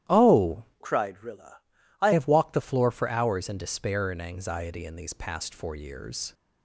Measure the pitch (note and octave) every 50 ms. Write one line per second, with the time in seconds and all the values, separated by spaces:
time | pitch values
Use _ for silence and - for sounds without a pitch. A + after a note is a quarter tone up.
0 | _ - F3 G#3+ B3 A#3 F3 A2+ F#2 E2 D#2+ G#2+ A2+ _ _ _ - - D3+ B2
1 | G#2+ G2+ F#2+ F#2+ G#2+ A#2 G#2+ F#2+ E2 - - _ _ _ _ _ _ _ _ _
2 | F#3+ G#3+ G3 E3 - - C#3+ D#3 D#3 - - D3+ - - C3+ B2+ B2 A#2+ - -
3 | - A#2+ A#2 A#2 A#2+ A#2 G2+ A2+ G#2 - G#2 F2+ E2+ - - - - G#2+ G2 G2+
4 | G2+ F#2+ F2+ E2+ E2+ E2+ F2+ F#2 F#2 F#2 E2+ F2 F2 E2+ E2+ F2 E2+ D#2+ E2 E2
5 | F2 - - _ - F#2+ E2 D#2+ - - - - - E2 D2+ D2+ D2 C#2+ C2+ B1+
6 | - - - - - - _ _ _ _ _ _